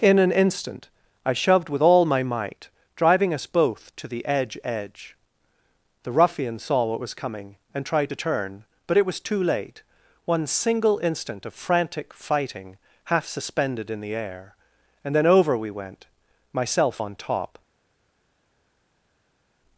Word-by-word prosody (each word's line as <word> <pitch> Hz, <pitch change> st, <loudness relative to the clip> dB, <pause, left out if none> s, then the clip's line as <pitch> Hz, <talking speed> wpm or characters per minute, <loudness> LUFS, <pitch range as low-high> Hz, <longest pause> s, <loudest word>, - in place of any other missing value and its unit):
In 195 Hz, -3 st, +8 dB
an 185 Hz, -1 st, +6 dB
instant 190 Hz, 0 st, 0 dB, 0.4 s
I 130 Hz, -, +3 dB
shoved 180 Hz, +5 st, +3 dB
with 145 Hz, 0 st, -3 dB
all 175 Hz, +2 st, +8 dB
my 135 Hz, -4 st, +2 dB
might, 120 Hz, -6 st, -6 dB, 0.3 s
driving 175 Hz, +1 st, +4 dB
us 140 Hz, -, -6 dB
both 165 Hz, -, 0 dB
to -, -, -10 dB
the 120 Hz, -1 st, -8 dB
edge 140 Hz, -3 st, -1 dB
edge. 105 Hz, -5 st, -7 dB, 0.9 s
The 125 Hz, -, -7 dB
ruffian 145 Hz, -6 st, +3 dB
saw 130 Hz, +1 st, 0 dB
what 115 Hz, +1 st, -4 dB
was 125 Hz, -, -7 dB
coming 100 Hz, -5 st, -9 dB, 0.2 s
and 140 Hz, 0 st, -4 dB
tried 145 Hz, 0 st, 0 dB
to -, -, -6 dB
turn, 100 Hz, -10 st, -4 dB, 0.2 s
but 170 Hz, -, +4 dB
it 200 Hz, -, +4 dB
was 185 Hz, -, -3 dB
too 205 Hz, -3 st, -2 dB
late. 435 Hz, -, -2 dB, 0.5 s
One 165 Hz, -2 st, +1 dB
single 225 Hz, -, +2 dB
instant 160 Hz, -, -4 dB
of -, -, -12 dB
frantic 175 Hz, -4 st, -1 dB
fighting, 105 Hz, -11 st, -4 dB, 0.3 s
half 165 Hz, -2 st, +1 dB
suspended 135 Hz, -5 st, -3 dB
in 110 Hz, -1 st, -6 dB
the 105 Hz, 0 st, -7 dB
air, 100 Hz, -3 st, -8 dB, 0.5 s
and 140 Hz, +1 st, -5 dB
then 150 Hz, +1 st, +4 dB
over 175 Hz, -6 st, +6 dB
we 110 Hz, -1 st, -6 dB
went, 100 Hz, -2 st, -12 dB, 0.5 s
myself -, -, 0 dB
on 105 Hz, -2 st, -6 dB
top. -, -, -5 dB
140 Hz, 150 wpm, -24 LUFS, 110-170 Hz, 0.9 s, In